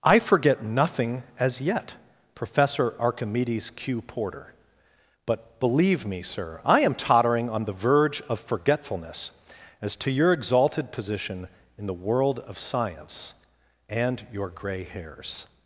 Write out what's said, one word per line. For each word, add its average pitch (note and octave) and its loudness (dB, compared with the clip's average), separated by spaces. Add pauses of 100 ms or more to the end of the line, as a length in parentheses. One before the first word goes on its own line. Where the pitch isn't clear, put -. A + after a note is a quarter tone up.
"I E3+ 8
forget D3 4
nothing B2 0 (160)
as B2+ 0
yet, F3+ -4 (380)
Professor C3+ 2
Archimedes A#2 -2
Q. A#2+ -6
Porter; - -8 (720)
but, - -4
believe D3+ 2
me, F#2 -4
sir, E2 -8
I A3 6
am E3+ 2
tottering A#2+ 4
on A2 -2
the G2+ -4
verge C#3+ 2
of A#2 -2
forgetfulness G2 -2 (500)
as G#2 -6
to - -2
your D3+ 4
exalted C3 2
position G2 -6 (300)
in G#2 -10
the G2 -4
world A#2+ 0
of - -16
science, - -6 (540)
and A#2+ -2
your G2 -6
gray F#2 -8
hairs." - -12 (200)